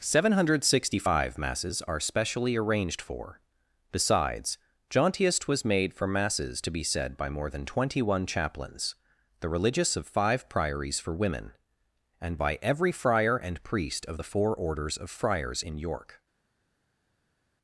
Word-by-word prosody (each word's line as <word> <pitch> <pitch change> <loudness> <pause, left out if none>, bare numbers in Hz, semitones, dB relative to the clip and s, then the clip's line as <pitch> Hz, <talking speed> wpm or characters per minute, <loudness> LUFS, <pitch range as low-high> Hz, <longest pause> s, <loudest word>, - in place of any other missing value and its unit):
Seven 220 - +5
hundred 160 -8 +4
sixty 120 -7 +4
five 70 -5 +2
masses - - -2
are - - -4
specially 120 +3 0
arranged 105 -5 0
for; - - -11 0.5
besides, - - +2 0.3
jauntiest 185 -3 +3
was 140 -2 +1
made 95 -3 +2
for 100 - -2
masses 95 - 0
to - - -3
be - - -4
said 65 0 -1
by 70 -2 -4
more 75 +1 -5
than 70 - -9
twenty 130 - 0
one 95 -3 +1
chaplains, - - -3 0.5
the 85 - -3
religious 120 - +2
of - - -6
five 110 +5 +1
priories 70 -5 -1
for 85 - -6
women, 90 0 -2 0.7
and 85 -1 -5
by 75 0 0
every 160 - +2
friar 115 -3 +4
and 90 -9 -6
priest - - -3
of 80 0 -9
the 80 - -9
four 105 +2 +1
orders 80 -5 -3
of - - -12
friars - - -1
in 75 -2 -6
York. 80 +1 -8
100 Hz, 155 wpm, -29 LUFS, 80-125 Hz, 0.7 s, Seven